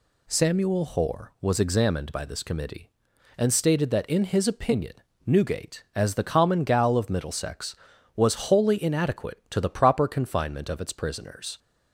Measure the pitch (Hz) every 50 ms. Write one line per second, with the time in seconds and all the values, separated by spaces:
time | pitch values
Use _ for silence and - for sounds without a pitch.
0 | _ _ _ _ _ - - - 160 160 175 190 190 190 185 180 165 - - -
1 | 82 - - - - - _ _ - 98 92 - 101 87 87 110 117 110 85 71
2 | 71 67 - 69 73 67 69 - - - 90 78 73 69 - - - _ _ _
3 | _ _ _ _ _ _ _ - 120 127 - - - 160 160 147 147 127 117 104
4 | - - 151 190 202 185 - 196 190 233 208 _ - - 151 107 82 - - -
5 | _ _ _ _ _ 113 143 196 202 - 80 - - - - - _ _ _ 101
6 | 104 104 98 - 104 - - 160 165 175 185 175 147 123 120 120 120 120 123 123
7 | 107 - 92 90 - - - - - - - _ - - - _ - - - _
8 | _ _ _ - 113 113 - - - - 190 202 214 214 208 202 - 165 151 151
9 | 170 - - - - - - _ _ _ - 104 87 90 _ - 131 127 127 -
10 | 147 139 - 139 127 - - 90 78 76 71 69 78 - 80 80 80 - - -
11 | - 78 73 - 52 50 - - - - - _ _ _ _ _ _ _